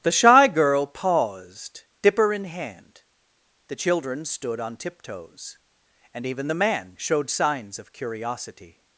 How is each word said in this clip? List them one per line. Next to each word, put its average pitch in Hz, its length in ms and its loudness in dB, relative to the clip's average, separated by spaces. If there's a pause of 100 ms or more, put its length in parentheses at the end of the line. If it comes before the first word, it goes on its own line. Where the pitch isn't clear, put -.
The 170 80 2
shy 254 360 8
girl 143 400 2
paused, 104 960 -2 (180)
dipper 208 320 4
in 202 120 -6
hand, 151 580 -12 (640)
the 143 80 -8
children 151 500 -2
stood 117 340 -6
on 117 160 -6
tiptoes, - 840 -14 (520)
and 120 140 -12
even 131 240 -6
the 156 80 -2
man 160 420 -2
showed 147 320 -2
signs 131 520 -4
of - 100 -20
curiosity. 113 920 -10 (120)